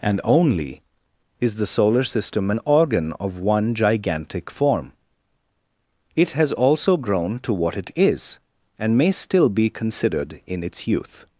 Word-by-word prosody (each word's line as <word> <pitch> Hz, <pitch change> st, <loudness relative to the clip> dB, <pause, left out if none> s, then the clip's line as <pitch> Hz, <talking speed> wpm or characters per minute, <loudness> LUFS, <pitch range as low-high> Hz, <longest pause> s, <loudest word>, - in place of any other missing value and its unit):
And 105 Hz, -2 st, 0 dB
only 110 Hz, -, +1 dB, 0.6 s
is 120 Hz, -3 st, -1 dB
the 105 Hz, -1 st, -2 dB
solar 110 Hz, +7 st, +3 dB
system 105 Hz, -4 st, -1 dB
an 110 Hz, +2 st, -1 dB
organ 145 Hz, -, +2 dB
of 95 Hz, -2 st, -6 dB
one 105 Hz, +4 st, 0 dB
gigantic 105 Hz, -8 st, -2 dB
form; -, -, -1 dB, 1.2 s
it 170 Hz, +1 st, +3 dB
has 155 Hz, 0 st, 0 dB
also 150 Hz, +9 st, +3 dB
grown 100 Hz, -, -3 dB
to 125 Hz, -3 st, -3 dB
what 85 Hz, -3 st, -2 dB
it -, -, -8 dB
is, -, -, +1 dB, 0.4 s
and 110 Hz, +2 st, +1 dB
may 160 Hz, +9 st, +4 dB
still 190 Hz, -2 st, +4 dB
be 110 Hz, +2 st, +1 dB
considered 110 Hz, 0 st, -1 dB
in 90 Hz, -1 st, -6 dB
its 85 Hz, -, -6 dB
youth. -, -, -4 dB
110 Hz, 145 wpm, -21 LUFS, 100-130 Hz, 1.2 s, may